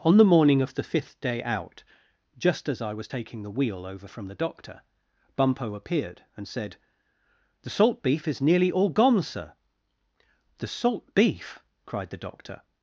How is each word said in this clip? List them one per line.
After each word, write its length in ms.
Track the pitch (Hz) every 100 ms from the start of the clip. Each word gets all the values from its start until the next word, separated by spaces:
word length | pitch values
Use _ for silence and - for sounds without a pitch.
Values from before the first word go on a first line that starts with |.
On 140 | 165 208
the 80 |
morning 380 | 208 175 147 139
of 100 | 131
the 80 | -
fifth 400 | - 160 - _
day 220 | 127 120
out, 400 | 120 104 87 - _ _ _ _ _
just 320 | - 180 - -
as 140 | 117
I 100 | 110
was 160 | 107
taking 380 | 110 127 113 113
the 80 | 104
wheel 340 | 110 131 92
over 220 | 92 95 98
from 200 | - 98
the 80 |
Doctor, 460 | 101 165 - - 80 _ _ _ _ _ -
Bumpo 380 | 135 131 120
appeared 480 | 104 - 170 92 87 _ -
and 100 | 101
said, 300 | 123 104 - _ _ _ _ _ _ _ _
"The 60 | -
salt 320 | - 226 -
beef 240 | 127 156
is 140 | - 135
nearly 320 | 139 180 185
all 160 | 185 185
gone, 340 | 147 254 226
Sir." 340 | 143 - 78 _ _ _ _ _ _ _ _ _ _ _
"The 80 | 110
salt 460 | - 240 233 _
beef!" 440 | - 226 90 - - _ _
cried 260 | - 107 95
the 60 | 92
Doctor. 440 | 101 - - 98 _ _